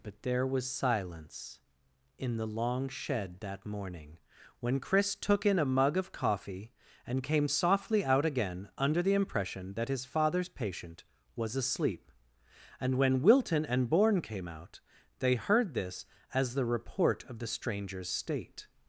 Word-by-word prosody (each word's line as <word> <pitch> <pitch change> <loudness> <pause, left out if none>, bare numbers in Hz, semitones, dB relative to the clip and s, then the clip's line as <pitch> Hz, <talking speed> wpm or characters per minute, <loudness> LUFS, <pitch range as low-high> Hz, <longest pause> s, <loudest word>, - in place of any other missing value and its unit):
But 105 -1 -13
there 125 +1 +1
was 130 -1 -1
silence 95 - -3 0.6
in 120 -3 -3
the 110 0 -3
long 120 +5 -2
shed 120 -9 -4
that 100 -2 -8
morning 90 -7 -8 0.4
when 125 +3 0
Chris 195 +7 +2
took 205 0 +1
in 200 -3 +5
a 155 - +3
mug 135 +4 +3
of 185 0 -1
coffee 100 +1 -3 0.3
and 130 +1 -2
came 145 +1 +2
softly 195 +8 +2
out 135 +3 +4
again 100 - -2
under 150 +5 +2
the 195 +2 +3
impression 95 - -2
that 115 +4 -3
his 130 -2 -2
father's 160 +5 +1
patient 90 - -7 0.3
was 115 0 -3
asleep; 135 -2 -1 0.7
and 130 0 0
when 130 -1 +4
Wilton 190 - +6
and 125 -4 +1
Bourne 200 +2 +5
came 100 - -7
out 85 0 -13 0.4
they 125 -1 +3
heard 200 - +2
this 90 -3 -4 0.2
as 130 -2 0
the 135 -1 +1
report 120 -1 0
of 120 -3 -12
the 120 - -5
stranger's 100 -5 -4
state. - - -4
125 Hz, 155 wpm, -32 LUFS, 105-150 Hz, 0.7 s, Wilton